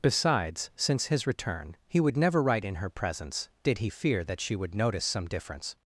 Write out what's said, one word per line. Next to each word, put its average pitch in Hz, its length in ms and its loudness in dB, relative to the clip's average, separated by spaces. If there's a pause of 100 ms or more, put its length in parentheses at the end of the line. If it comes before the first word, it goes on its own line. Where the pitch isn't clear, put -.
Besides, 123 720 2
since - 300 0
his 147 220 0
return, 85 500 -4 (100)
he 175 120 2
would 147 180 4
never 165 240 4
write 117 240 2
in 98 100 -2
her 92 140 -4
presence, 82 600 -6 (120)
did 123 160 2
he 110 140 -2
fear 117 320 0
that 87 180 -4
she - 140 -2
would 92 180 -4
notice 104 320 0
some 92 220 -2
difference? 82 500 -8 (240)